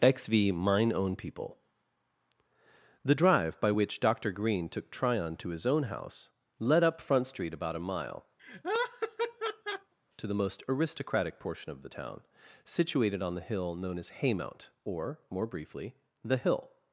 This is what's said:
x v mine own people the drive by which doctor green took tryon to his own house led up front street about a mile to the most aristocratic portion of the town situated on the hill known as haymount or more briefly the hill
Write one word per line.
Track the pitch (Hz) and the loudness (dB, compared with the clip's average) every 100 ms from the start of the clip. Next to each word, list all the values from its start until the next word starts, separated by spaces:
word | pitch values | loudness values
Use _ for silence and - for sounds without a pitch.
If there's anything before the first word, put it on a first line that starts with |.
x | 131 131 | 6 4
v | - 110 101 | 2 4 4
mine | 87 98 98 117 | 2 2 4 4
own | 87 95 | 2 -2
people | 92 - - - - _ _ _ _ _ _ _ _ _ _ _ _ _ _ | -4 -8 -8 -10 -12 _ _ _ _ _ _ _ _ _ _ _ _ _ _
the | 127 | 2
drive | 139 180 147 82 - | 4 6 6 2 2
by | 107 | 2
which | 107 101 - | 4 2 2
doctor | 110 117 107 | 2 2 -4
green | 92 110 101 85 | -2 0 0 -2
took | 110 - | -6 -10
tryon | - 123 117 82 82 | -2 0 0 -2 -4
to | 90 | -6
his | 82 | -2
own | 120 156 | 0 0
house | 123 53 50 - - _ _ _ | -2 -6 -8 -12 -16 _ _ _
led | 113 160 | 4 6
up | 165 165 | 4 0
front | - 135 | 2 2
street | 127 - 85 | 2 -4 -6
about | 78 82 | -4 -4
a | 82 87 | -2 -4
mile | 90 64 50 _ _ - - 349 453 480 - 453 - 466 - 440 - 415 392 _ _ _ - | -4 -4 -10 _ _ -20 -12 -4 -2 -2 -4 -8 -4 -6 -4 -8 -6 -10 -10 _ _ _ -10
to | 101 | -4
the | |
most | 101 98 - - | 0 -2 -4 -4
aristocratic | 135 156 - - 104 85 - | -2 -2 -4 -2 0 0 -4
portion | - 82 - | -8 -8 -10
of | 69 | -12
the | 69 | -12
town | - 62 50 _ _ - - | -12 -12 -12 _ _ -20 -20
situated | - - 165 143 107 95 | -6 -2 0 2 2 2
on | 90 | -2
the | 87 | -2
hill | - 104 90 | -4 -2 -2
known | 85 92 87 | -4 -4 -6
as | - | -8
haymount | - 135 98 73 - - _ | -2 0 0 -2 -10 -20 _
or | - 85 98 156 _ | -6 -4 -6 -8 _
more | 95 | -4
briefly | 113 87 76 71 95 _ _ _ | -4 -6 -10 -10 -10 _ _ _
the | 113 127 | -2 2
hill | 190 127 - _ _ | 2 0 -4 _ _